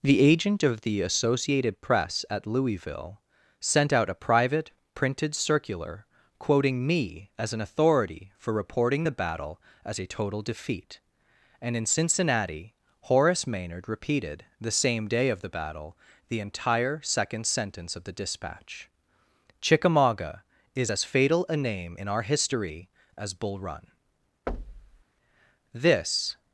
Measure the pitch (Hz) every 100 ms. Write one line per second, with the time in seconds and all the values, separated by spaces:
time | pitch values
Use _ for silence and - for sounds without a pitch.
0 | 139 131 139 165 202 208 139 113 113 104
1 | 90 - 117 123 - 139 120 95 - 113
2 | 80 - - 104 107 123 135 95 - -
3 | 87 101 _ _ _ _ - 151 147 127
4 | 107 92 - 117 127 156 156 _ _ -
5 | 135 135 156 151 - 151 - 90 82 90
6 | _ _ _ _ - 139 139 127 131 175
7 | 101 82 101 - 110 110 104 - 160 147
8 | 101 80 101 _ - 107 101 - 120 139
9 | 160 123 87 80 73 - _ _ - 107
10 | 92 - 104 104 104 113 - 101 _ -
11 | _ _ _ _ _ _ 120 117 110 -
12 | 165 - 170 117 95 78 98 _ _ _
13 | - 127 156 180 - 98 90 85 95 110
14 | - 147 82 76 - _ 110 - 131 117
15 | 107 117 131 98 95 85 78 78 76 -
16 | _ _ _ 117 101 - 123 117 127 151
17 | - - 101 113 113 - 101 - 85 -
18 | 92 90 95 - - - - - - _
19 | _ _ _ _ _ _ - 156 180 156
20 | 131 107 78 - _ _ _ 131 117 101
21 | - 135 139 170 180 156 127 98 87 87
22 | 101 104 101 143 - 123 92 78 92 _
23 | _ - 101 92 104 98 92 71 - _
24 | _ _ _ _ - - - - - -
25 | _ _ _ _ _ _ _ 117 156 113
26 | 85 - - - _